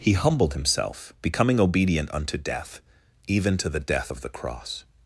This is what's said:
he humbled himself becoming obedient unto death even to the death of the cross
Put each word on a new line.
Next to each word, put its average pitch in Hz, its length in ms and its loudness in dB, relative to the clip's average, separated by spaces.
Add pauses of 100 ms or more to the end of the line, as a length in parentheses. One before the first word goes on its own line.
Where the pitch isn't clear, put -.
he 104 120 4
humbled 95 420 2
himself 69 680 -4
becoming 120 380 2
obedient 90 540 4
unto 76 240 -4
death - 420 -8 (480)
even 98 300 2
to 92 120 -2
the 73 120 -2
death 67 320 -4
of 64 100 -8
the - 80 -10
cross - 560 -10 (200)